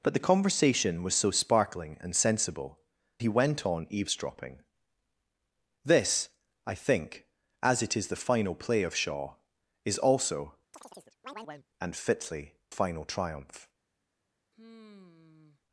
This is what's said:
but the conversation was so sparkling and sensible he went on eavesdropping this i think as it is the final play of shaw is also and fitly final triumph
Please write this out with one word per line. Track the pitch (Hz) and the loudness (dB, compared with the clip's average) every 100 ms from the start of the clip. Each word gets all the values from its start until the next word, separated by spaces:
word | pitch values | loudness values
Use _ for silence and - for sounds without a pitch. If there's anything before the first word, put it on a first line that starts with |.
but | - | 0
the | - - | 2 4
conversation | 190 196 - 147 123 101 85 | 4 4 4 4 4 0 0
was | 90 | 0
so | - 104 | 2 2
sparkling | - - 113 101 87 78 80 | 0 4 4 4 -4 -10 -10
and | 87 | -4
sensible | - 117 110 - 73 67 - _ _ _ _ | 2 2 2 -2 -4 -10 -12 _ _ _ _
he | 117 | 0
went | 110 143 147 98 | 2 2 0 -2
on | 82 80 | -2 -2
eavesdropping | 101 95 - 67 - 64 65 _ _ _ _ _ _ _ _ _ _ _ _ | -4 -4 -4 -6 -8 -14 -16 _ _ _ _ _ _ _ _ _ _ _ _
this | 131 156 98 - - _ _ _ - | 4 6 6 -2 -4 _ _ _ -10
i | |
think | 101 - 107 76 - _ _ _ _ | -4 2 2 0 -14 _ _ _ _
as | 123 120 | 0 2
it | 113 113 | 0 -2
is | 95 | -2
the | - | -6
final | - 120 101 82 | 0 0 0 -4
play | - 117 | -2 0
of | 87 - | 0 -2
shaw | - 71 69 - _ _ _ _ | -4 -6 -8 -14 _ _ _ _
is | - 101 | -4 2
also | 135 131 - 73 73 _ _ - - - - _ 254 220 - 143 _ _ | 2 2 0 -4 -8 _ _ -20 -20 -20 -20 _ -16 -14 -14 -16 _ _
and | 87 85 | -10 -6
fitly | - 110 - 78 73 _ _ | -2 -2 -4 -10 -12 _ _
final | - 95 82 | -2 -2 -2
triumph | 76 - 87 76 69 - - _ _ _ _ _ _ _ _ _ 226 226 214 202 185 165 160 156 151 143 _ | -8 -6 -6 -6 -14 -20 -20 _ _ _ _ _ _ _ _ _ -20 -20 -20 -20 -20 -20 -20 -20 -20 _ _